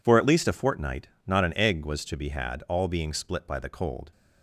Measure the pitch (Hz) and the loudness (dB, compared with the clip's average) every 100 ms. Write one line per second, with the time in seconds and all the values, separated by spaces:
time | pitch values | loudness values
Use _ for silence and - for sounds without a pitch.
0 | - 113 117 165 - - 131 - 71 64 | 8 6 6 4 2 0 -2 0 -4 -6
1 | - _ - 95 87 - 110 82 76 76 | -10 _ 0 2 2 2 2 2 -4 -6
2 | - 71 71 71 62 67 - 87 92 87 | -6 -6 -6 -4 -6 -8 -4 -2 0 -2
3 | 78 73 - 85 - 69 64 - 85 60 | -2 -6 -6 -6 -4 -8 -8 -6 -6 -6
4 | - _ _ _ | -12 _ _ _